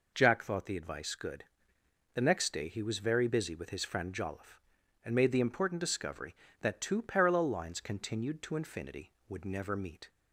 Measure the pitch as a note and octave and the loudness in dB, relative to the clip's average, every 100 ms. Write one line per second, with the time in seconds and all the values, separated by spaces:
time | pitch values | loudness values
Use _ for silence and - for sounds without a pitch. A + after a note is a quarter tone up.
0 | _ - B2+ A2+ - G2 - F#2 E2 D2+ | _ 6 6 6 0 -4 -2 -6 -6 -8
1 | D#2 - E2+ C#2 - _ _ _ _ _ | -8 -6 -8 -10 -18 _ _ _ _ _
2 | _ - C3 F#3+ - - D#2+ A#2 G#2+ G2 | _ 2 2 2 0 -4 -6 -4 -4 -2
3 | G#2+ A#2+ A#2+ A#2 F2 D#2+ F2 F#2 - F#2+ | 2 4 4 2 0 -6 -8 -6 -4 -4
4 | F2 G2 E2+ D2+ - - _ _ _ _ | -4 -4 -4 -6 -16 -20 _ _ _ _
5 | A2+ A#2 B2+ B2+ A#2+ - F#3+ F3 F3 - | 0 4 6 6 2 2 -2 0 -2 -2
6 | D2 - D2+ - - _ A2 - - G#3 | -4 -8 -12 -14 -20 _ -4 -2 -2 -2
7 | - G3 F3+ F3 D#3+ G2 E2 E2+ - G2+ | 0 4 6 4 2 0 -4 -8 -6 -6
8 | - A2 A#2+ D#3 - D#3 D#3 - C#2 C#2 | -4 -4 -4 -6 -6 -6 -4 -8 -8 -10
9 | - _ _ F#2 F#2+ G2 G2 G2 F#2 D#2 | -14 _ _ -8 -4 -4 -2 -4 -4 -10
10 | - _ _ | -20 _ _